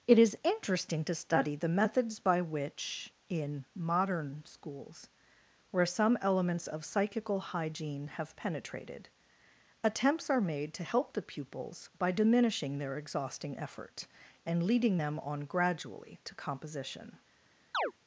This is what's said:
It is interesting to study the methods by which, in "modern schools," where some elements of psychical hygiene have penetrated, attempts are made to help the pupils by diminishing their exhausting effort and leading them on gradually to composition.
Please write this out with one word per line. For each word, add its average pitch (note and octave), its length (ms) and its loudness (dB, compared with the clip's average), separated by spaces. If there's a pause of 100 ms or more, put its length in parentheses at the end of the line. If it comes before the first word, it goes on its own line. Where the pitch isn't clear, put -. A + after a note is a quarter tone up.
It A#3 100 10
is A3+ 260 8
interesting G3 640 0
to F3 100 0
study D#3 400 0
the E3 140 -2
methods A3 480 0
by F3+ 240 2
which, D3+ 720 -6 (160)
in D3 360 -4 (100)
"modern E3+ 720 -2
schools," - 640 -14 (600)
where F3+ 160 4
some A3 380 4
elements F3+ 420 2
of D#3 180 -6
psychical G3+ 560 0
hygiene D#3 760 -4
have D#3 200 -6
penetrated, - 760 -8 (760)
attempts B3 440 2
are C4 140 4
made D#3 320 0
to F3+ 100 -8
help B3 300 2
the G3 80 0
pupils - 760 -10
by F#3 120 2
diminishing G#3+ 680 4
their C#3 180 -4
exhausting C#3+ 600 -6
effort - 480 -10 (360)
and E3+ 200 2
leading A3 340 4
them D3+ 240 0
on D3 220 -4
gradually F3 800 -2
to - 100 -12
composition. D3 840 -8 (880)